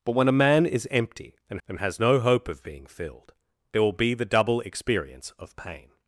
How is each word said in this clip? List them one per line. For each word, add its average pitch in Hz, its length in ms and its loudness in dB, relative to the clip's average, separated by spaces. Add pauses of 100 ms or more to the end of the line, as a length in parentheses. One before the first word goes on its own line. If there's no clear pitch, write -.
But 120 100 -2
when 127 120 4
a 131 100 4
man 147 280 6
is - 240 -2
empty - 460 -4 (140)
and 98 180 -10
and 92 120 -10
has 95 200 -4
no 123 200 4
hope 123 300 0
of 78 140 -12
being 69 220 -16
filled, - 480 -14 (380)
there 110 100 0
will 104 120 4
be 117 200 0
the 120 120 -4
double 113 360 0
experience 87 800 -6
of - 160 -18
pain. 69 340 -16 (180)